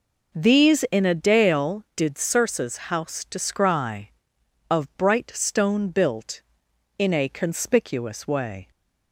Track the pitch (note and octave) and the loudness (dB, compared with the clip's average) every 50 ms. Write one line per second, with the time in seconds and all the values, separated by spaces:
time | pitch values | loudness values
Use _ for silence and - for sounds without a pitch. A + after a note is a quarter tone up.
0 | _ _ _ _ _ _ _ D#3+ D#3 A3+ C4 C#4+ D4 D#4 D#4 C#4 - - - G3 | _ _ _ _ _ _ _ 2 4 4 6 8 6 6 4 4 0 0 0 2
1 | F#3+ F#3 F3 D#3+ - G3+ G#3+ A3+ A3 F#3+ D#3+ C#3+ C#3+ D3+ G3 G#3+ - _ _ - | 2 2 0 2 2 4 4 6 6 4 4 2 0 -2 -4 -8 -12 _ _ -4
2 | D#3+ D3+ C#3+ - - - - A#3+ A#3+ A3 - - C3 A#2+ - - - - F3+ E3 | -4 -4 -2 -6 -6 -2 0 0 0 0 -4 -6 -6 -6 -8 -12 -8 -6 -4 -6
3 | E3 - - - - _ - F3+ - - - - G3+ F#3+ E3+ D3+ C3 A2+ G#2+ G2+ | -4 -6 -10 -12 -12 _ -10 -8 -8 -6 -2 0 2 2 2 0 -2 -4 -6 -8
4 | G2+ _ _ _ _ _ _ _ _ _ _ _ _ _ E3 D#3+ C#3+ - _ - | -12 _ _ _ _ _ _ _ _ _ _ _ _ _ -2 -2 -2 -4 _ 0
5 | F#3 G3 G#3+ A#3+ - - - - - - _ A3+ G3+ G3+ G3+ G#3 G#3 F#3+ E3 G3 | 2 2 2 0 -2 -8 -8 -6 -6 -2 _ 0 0 0 0 -2 -4 -2 2 2
6 | F#3 C#3+ A2+ A2 - - - - _ _ _ _ _ _ _ _ _ _ _ - | 2 2 0 -4 -10 -14 -18 -18 _ _ _ _ _ _ _ _ _ _ _ -2
7 | G3+ F#3+ F3 D3 C#3 C#3 - - F#3 E3+ D#3+ - - - - A#3 _ - - B2 | 0 0 2 0 -2 -2 -4 -4 -6 -4 -4 -6 -2 0 0 0 _ 0 -6 -6
8 | A#2+ A2+ G#2+ - - - C#3+ C#3 B2+ A2+ G2 F#2+ F#2+ _ _ _ _ _ _ _ | -6 -6 -10 -10 -6 -4 -4 -4 -4 -6 -10 -12 -16 _ _ _ _ _ _ _
9 | _ _ | _ _